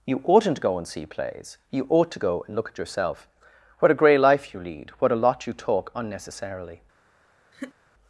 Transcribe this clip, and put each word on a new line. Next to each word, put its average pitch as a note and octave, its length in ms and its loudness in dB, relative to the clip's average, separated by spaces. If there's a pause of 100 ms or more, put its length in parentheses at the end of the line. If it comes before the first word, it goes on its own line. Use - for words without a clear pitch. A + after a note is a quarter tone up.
You C3 180 -2
oughtn't F#3+ 380 4
go F#2+ 160 0
and E2+ 100 -8
see D#2 180 -10
plays, - 520 -10 (120)
you C3+ 200 -4
ought E3 220 2
to - 80 -14
go F2+ 280 -2
and G#2+ 80 -10
look A2 140 -6
at - 80 -16
yourself. F2 500 -6 (520)
What D3+ 120 6
a - 20 4
grey D3 240 6
life C#3 360 4
you G2 60 -12
lead, F2+ 400 -12
what C3+ 120 2
a A#2 40 0
lot B2 300 0
you A#2+ 60 -8
talk - 420 -4
unnecessarily. G2 880 -12 (1300)